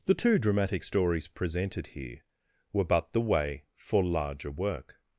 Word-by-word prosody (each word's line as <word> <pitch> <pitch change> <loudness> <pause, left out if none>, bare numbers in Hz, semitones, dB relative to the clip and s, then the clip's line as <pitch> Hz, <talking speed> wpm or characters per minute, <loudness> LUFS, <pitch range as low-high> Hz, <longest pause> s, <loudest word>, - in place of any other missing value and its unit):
The 190 - +6
two 235 -3 +5
dramatic 100 -3 +1
stories 85 -5 +1
presented 90 +2 -3
here 60 -3 -11 0.5
were 100 -2 +2
but 85 -1 +1
the 115 - +3
way 75 - 0
for 105 - +1
larger 75 -5 -2
work. 95 +7 -5
90 Hz, 150 wpm, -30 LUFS, 75-100 Hz, 0.5 s, The